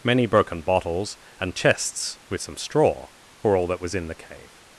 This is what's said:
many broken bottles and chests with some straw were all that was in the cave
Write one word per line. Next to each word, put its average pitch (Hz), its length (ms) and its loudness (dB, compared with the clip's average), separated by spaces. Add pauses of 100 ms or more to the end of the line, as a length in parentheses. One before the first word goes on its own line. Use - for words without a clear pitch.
many 120 220 4
broken 95 380 2
bottles 92 540 0 (220)
and 92 140 -4
chests - 640 -2 (100)
with 92 140 -4
some 76 160 -10
straw 76 540 0 (340)
were 101 120 4
all 90 120 2
that 87 140 -4
was 90 120 -6
in 87 140 -4
the 80 80 -8
cave - 460 -20 (160)